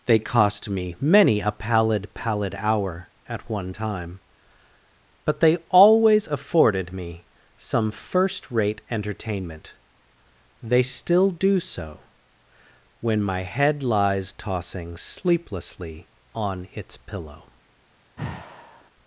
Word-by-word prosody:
They 115 -2 +6
cost 105 -1 +1
me 90 -3 -4
many 150 - +5
a 105 - 0
pallid 110 -1 0
pallid 105 -4 -3
hour 100 -4 -2 0.2
at - - -9
one 100 -4 -4
time, 95 -3 -6 1.1
but 150 0 -1
they 165 +1 +5
always 215 +3 +7
afforded 110 - +1
me 85 -2 -10 0.3
some 110 -2 0
first 180 - -2
rate 110 -3 -1
entertainment: 105 -6 -6 0.9
they 125 +2 +3
still 175 +9 +3
do 190 +2 +2
so, 80 - -4 1.0
when 110 -2 0
my 95 -2 -2
head 140 +10 0
lies 100 -5 +1
tossing 85 -2 -6
sleeplessly 90 - -2 0.3
on 95 -5 -4
its - - -8
pillow. 75 -2 -12
105 Hz, 105 wpm, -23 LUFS, 95-135 Hz, 1.1 s, always